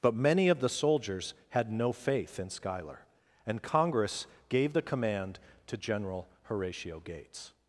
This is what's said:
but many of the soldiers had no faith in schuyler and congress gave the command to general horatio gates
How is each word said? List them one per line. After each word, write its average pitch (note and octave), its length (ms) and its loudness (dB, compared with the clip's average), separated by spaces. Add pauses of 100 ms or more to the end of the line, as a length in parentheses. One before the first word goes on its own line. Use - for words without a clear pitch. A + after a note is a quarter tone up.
but A#2 140 6
many D#3+ 340 4
of F3 100 4
the B2+ 100 2
soldiers G#2+ 640 0 (160)
had A#2 220 0
no A#2 220 2
faith C3 460 -2
in F#2 100 -6
schuyler F2 560 -8 (400)
and G#2+ 160 -4
congress D#3 640 0 (220)
gave C#3+ 260 2
the D#3+ 80 2
command G2+ 580 -2 (280)
to A2+ 100 -6
general G2 500 -4 (160)
horatio F#2 560 -4
gates - 540 -14 (140)